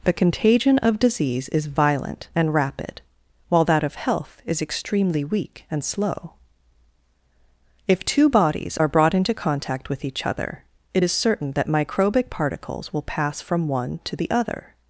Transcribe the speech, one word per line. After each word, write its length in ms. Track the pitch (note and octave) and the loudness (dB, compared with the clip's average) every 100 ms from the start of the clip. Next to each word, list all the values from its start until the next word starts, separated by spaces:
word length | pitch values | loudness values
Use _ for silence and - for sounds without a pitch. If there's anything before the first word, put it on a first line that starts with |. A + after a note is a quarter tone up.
The 100 | - | 0
contagion 640 | E3+ F3+ - A3 A#3+ C#4 C4+ | 2 2 4 4 4 4 4
of 180 | A3+ G#3+ | 2 2
disease 500 | B3 - C#3+ B2 C3 | 0 2 -2 -2 -2
is 180 | D#3 D3+ | -4 -2
violent 600 | C#3+ D3 C#3+ - - - | 2 2 2 -4 -10 -4
and 220 | E3+ D#3+ | 0 2
rapid, 460 | D3+ C#3 - - - _ _ _ _ _ | 2 0 -4 -10 -12 _ _ _ _ _
while 160 | E3+ | 2
that 180 | D#3+ D#3 | 4 2
of 120 | C#3+ | 0
health 460 | - - - D3+ - - | -4 -2 -2 -4 -14 -6
is 140 | E3 | -4
extremely 640 | D3+ - - G3+ F#3+ D#3 | -4 -8 -4 0 0 0
weak 420 | C#3+ G#3 - - _ | -2 -4 -4 -12 _
and 140 | D3+ | -6
slow. 500 | - - G3+ - E3 _ _ _ _ _ _ _ _ _ _ _ _ _ _ _ - | -4 -4 -4 -4 -10 _ _ _ _ _ _ _ _ _ _ _ _ _ _ _ 0
If 160 | F#3 | 0
two 240 | - - D4 | 2 4 4
bodies 520 | A#3 D#3+ - - - | 6 4 0 -6 0
are 100 | D3+ | 2
brought 280 | E3 D#3 | 4 4
into 200 | F#3 F#3+ | 4 0
contact 540 | A3 - C#3+ - C3 - | -2 -2 -2 -4 -6 -6
with 160 | C#3 | -6
each 200 | C#3 - | -6 -4
other, 380 | - - - - _ _ _ | -6 -4 -6 -8 _ _ _
it 120 | F#3 | 0
is 120 | F3 | 0
certain 400 | - A3+ G#3+ C#3+ | 2 0 0 -2
that 140 | C#3 B2+ | -2 0
microbic 600 | D3+ D3 - G3 B3+ B3 | 0 0 0 2 2 -2
particles 640 | - D3 - - - - | -2 -2 -2 -8 -8 -6
will 100 | D3+ | -6
pass 380 | - - D3 - | -6 -4 -4 -4
from 280 | - E3+ D#3+ | -4 -2 0
one 320 | C3 B2+ D#3 | -2 -4 -8
to 140 | - - | -10 -6
the 120 | - | -2
other. 460 | A#3+ A3+ - - _ | -2 -2 -6 -10 _